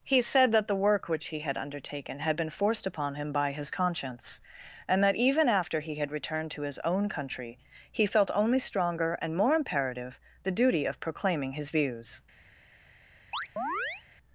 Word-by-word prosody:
He 265 -2 +4
said 255 0 +6
that 220 -2 +3
the 205 - +1
work 200 0 +2
which 160 -2 -2
he 155 -1 -6
had 140 -3 -3
undertaken 145 0 -7
had 155 -1 +1
been 160 0 -2
forced 205 +5 +1
upon 145 -6 -4
him 145 +1 -6
by 145 -1 0
his 145 0 +2
conscience, 160 -9 +1 0.5
and 190 +1 +3
that 195 -1 +5
even 275 +6 +4
after 180 -8 +2
he 155 0 -7
had 150 -1 -3
returned 155 +2 -4
to 150 - -5
his 145 -1 -3
own 190 +5 0
country 130 - -7 0.3
he 215 - +2
felt 205 -1 +3
only 220 +5 +3
stronger 175 -8 +1
and 165 0 -3
more 235 +10 +4
imperative 130 - -2 0.2
the 190 - -3
duty 225 - +2
of - - -3
proclaiming 160 -4 -2
his 150 0 -1
views. 125 -8 0
160 Hz, 170 wpm, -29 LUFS, 145-205 Hz, 0.5 s, said